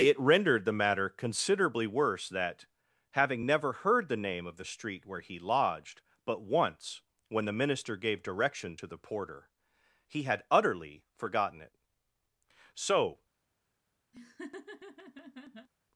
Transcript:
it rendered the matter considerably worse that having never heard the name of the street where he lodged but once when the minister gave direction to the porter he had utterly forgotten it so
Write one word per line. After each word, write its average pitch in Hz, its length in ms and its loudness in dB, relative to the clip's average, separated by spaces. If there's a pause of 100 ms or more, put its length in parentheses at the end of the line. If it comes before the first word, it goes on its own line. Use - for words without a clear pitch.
it 143 180 6
rendered 139 460 6
the 107 80 2
matter 101 360 2
considerably 123 760 0
worse 110 420 0
that 90 380 -4 (460)
having 131 340 0
never 143 300 2
heard 214 340 2
the 127 80 0
name 92 300 -4
of 82 100 -12
the - 80 -14
street 95 400 -10
where 92 160 -10
he 87 180 -14
lodged 92 640 0 (240)
but 110 180 -4
once 110 600 -2 (260)
when 110 160 0
the 104 80 -2
minister 123 460 -2
gave 104 240 -4
direction 95 560 -4
to 98 100 -14
the 82 120 -14
porter 87 520 -10 (560)
he 151 160 -6
had 110 300 -2
utterly 90 520 0 (120)
forgotten 95 460 -2
it 71 120 -20 (1000)
so 127 460 0 (2750)